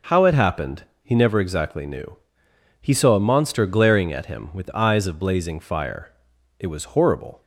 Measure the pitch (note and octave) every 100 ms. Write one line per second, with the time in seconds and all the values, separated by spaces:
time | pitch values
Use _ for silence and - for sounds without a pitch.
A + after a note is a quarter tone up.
0 | - F3 F#3 C#3+ G2 - C2+ C#2 - _
1 | _ A#2+ A#2+ G#2+ F#2 F2+ D2+ - C#2+ C2+
2 | - - _ _ _ _ _ _ - C3+
3 | C3+ G#2 G#2 C#3 D3+ - G2+ G#2 A2 G#2
4 | E2+ C2+ - B1+ G#1+ F#2+ - - A2 G#2+
5 | G2 D#2 F#2 F#2 E2+ D#2 - D#2+ C#2 -
6 | - _ _ _ _ _ F#2 D2+ - C#3+
7 | E3 C2+ A#1+ -